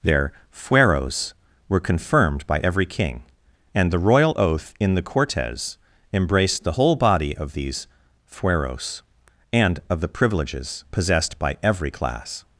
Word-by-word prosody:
Their 70 -3 +2 0.2
"fueros" 65 0 +3 0.4
were 95 - +3
confirmed 80 -4 +1
by 75 -1 +1
every 90 +1 +2
king, 60 -7 -4 0.5
and 90 -2 +3
the 90 - +1
royal 130 - +5
oath 80 -1 0
in 100 -3 +2
the 90 - 0
Cortes - - -2 0.4
embraced 95 0 +2
the - - -3
whole 160 +6 +4
body 95 - +2
of 75 -2 -8
these 70 -2 -6 0.4
"fueros" 75 -9 -3 0.5
and 105 -7 +3
of 90 -3 -2
the - - -1
privileges - - -2
possessed - - 0
by - - -2
every 95 -10 +1
class. - - -7
90 Hz, 140 wpm, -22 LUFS, 70-95 Hz, 0.5 s, royal